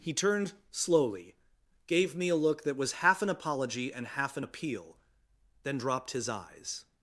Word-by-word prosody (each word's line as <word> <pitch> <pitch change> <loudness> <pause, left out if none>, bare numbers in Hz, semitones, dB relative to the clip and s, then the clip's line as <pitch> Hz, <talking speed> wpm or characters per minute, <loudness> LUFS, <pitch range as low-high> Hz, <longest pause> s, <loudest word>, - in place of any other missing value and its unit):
He 165 - -4
turned 200 +3 +2 0.2
slowly, 115 - +2 0.5
gave 175 +1 +3
me 180 0 0
a 170 - +5
look 155 -1 +2
that 145 -2 0
was 135 +4 -1
half 190 +2 +8
an 210 - +1
apology 135 -7 -2
and 125 -1 -8
half 140 +1 -2
an - - -4
appeal, - - -7 0.7
then 140 0 -2
dropped 130 0 -2
his 120 -2 -2
eyes. 100 -8 -7
140 Hz, 170 wpm, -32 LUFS, 125-175 Hz, 0.7 s, half